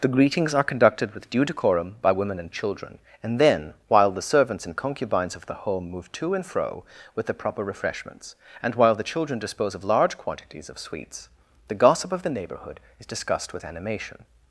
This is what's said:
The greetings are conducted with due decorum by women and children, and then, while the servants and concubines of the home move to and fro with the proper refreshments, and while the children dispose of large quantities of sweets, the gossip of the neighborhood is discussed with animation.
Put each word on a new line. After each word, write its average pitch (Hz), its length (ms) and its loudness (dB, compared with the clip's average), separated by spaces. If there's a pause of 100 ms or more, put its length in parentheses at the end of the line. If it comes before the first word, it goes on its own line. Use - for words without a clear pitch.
The 131 140 2
greetings 139 400 2
are 139 80 4
conducted 117 500 4
with - 160 -14
due 127 160 2
decorum 92 560 0
by 95 100 4
women 95 280 -2
and 85 120 -10
children, - 460 -6 (240)
and 117 180 -4
then, 87 360 4 (120)
while 101 220 8
the 95 140 -4
servants 120 420 2
and 85 100 -8
concubines 107 600 -2
of 87 100 -16
the - 160 -10
home 92 300 -4
move 90 220 -10
to 170 200 -4
and 190 100 -4
fro 82 400 -4 (320)
with 110 120 -4
the 113 80 -4
proper - 280 -4
refreshments, - 720 -8 (280)
and 117 100 -2
while 113 220 6
the 101 160 -6
children 147 260 -2
dispose 104 380 -4
of 92 80 -10
large 123 340 2
quantities - 520 -10
of - 100 -18
sweets, - 500 -14 (380)
the 214 80 -4
gossip 185 360 4
of 180 120 -4
the 165 100 -2
neighborhood - 460 -8 (200)
is 117 60 -18
discussed - 480 -4
with 92 100 -10
animation. 85 600 -8 (240)